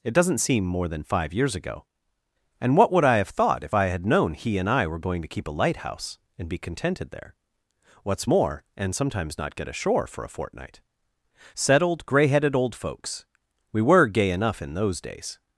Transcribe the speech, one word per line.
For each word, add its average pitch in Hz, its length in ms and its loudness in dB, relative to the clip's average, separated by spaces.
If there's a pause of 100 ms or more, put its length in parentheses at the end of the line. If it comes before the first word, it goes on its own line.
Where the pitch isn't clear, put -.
It 117 100 -4
doesn't 170 260 4
seem 110 260 2
more 90 220 0
than 80 160 -4
five 82 280 -2
years 117 240 0
ago, 62 300 -10 (720)
and 127 160 2
what 208 160 8
would 175 140 4
I 123 120 6
have 98 120 0
thought 214 340 0
if 76 120 -4
I 101 140 4
had 90 200 -2
known 127 260 2
'he' 104 240 -2
and 92 120 0
I 120 180 2
were 82 180 -6
going 90 180 -2
to 78 60 -12
keep - 200 -8
a 76 80 -6
lighthouse - 640 -4 (180)
and 85 100 -10
be 85 100 -6
contented 120 540 -8
there, - 240 -16 (680)
what's 98 240 -2
more, 117 360 0 (140)
and 95 180 -4
sometimes 92 440 -4
not 73 160 -8
get 69 140 -8
ashore 196 380 -2
for - 160 -12
a - 120 -14
fortnight; - 460 -12 (720)
settled, 160 520 2
gray 143 200 4
headed 143 300 2
old 127 180 0
folks! - 520 -10 (460)
We 110 100 0
were 156 260 6
gay 98 240 2
enough 101 320 -2
in 71 100 -10
those 95 260 -2
days. - 380 -14 (200)